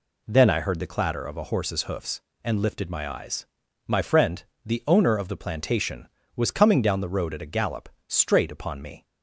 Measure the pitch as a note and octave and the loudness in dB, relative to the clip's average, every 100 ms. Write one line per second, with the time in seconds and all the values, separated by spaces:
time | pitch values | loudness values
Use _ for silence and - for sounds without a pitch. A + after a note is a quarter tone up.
0 | _ _ - A2+ A#2+ D#2+ D#2 E2+ F2 - | _ _ 2 6 6 4 0 -2 -4 -2
1 | F2 D2 D2 D#2+ D#2 G2+ - D#2 - E2 | -2 -2 -6 -8 -4 -4 -2 -6 -6 -8
2 | - - _ _ A#2 G#2+ G#2 - F2 E2 | -8 -12 _ _ -2 0 0 -2 -6 -4
3 | D2 B1 G#1 - - _ _ _ - G#2 | -6 -8 -8 -10 -10 _ _ _ -2 -2
4 | - D#3+ G#2 F2+ - _ G#2+ A#2 - F#3+ | 2 2 2 -2 -12 _ -6 -4 4 4
5 | D#3+ G#2 F#2 F#2 - D#2+ - A2+ - B1 | 4 2 -2 -6 -6 -6 -2 -2 -2 -8
6 | - _ _ - A#2+ - A3 E3+ G#2 G2 | -14 _ _ -4 -2 4 4 6 4 0
7 | F2+ F#2+ E2+ D#2 D#2 A2 G2+ B1 - _ | -2 -2 -2 -4 -4 -2 -2 -4 -14 _
8 | _ - - F3+ D#2+ D2+ - C#2+ D2 D#2 | _ -2 4 2 2 -6 -8 -8 -10 -14
9 | _ _ | _ _